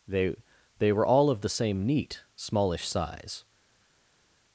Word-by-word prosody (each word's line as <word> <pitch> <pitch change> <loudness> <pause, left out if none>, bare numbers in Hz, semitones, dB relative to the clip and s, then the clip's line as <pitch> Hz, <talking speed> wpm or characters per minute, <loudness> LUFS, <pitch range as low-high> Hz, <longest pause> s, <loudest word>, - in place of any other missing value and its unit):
They 95 -1 0 0.4
they 105 - +4
were 105 +2 +3
all 140 +4 +6
of 125 -7 -1
the 110 - -2
same 105 -5 0
neat, 140 -1 -2
smallish 100 -5 -1
size. - - -5
105 Hz, 130 wpm, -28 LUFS, 95-125 Hz, 0.4 s, all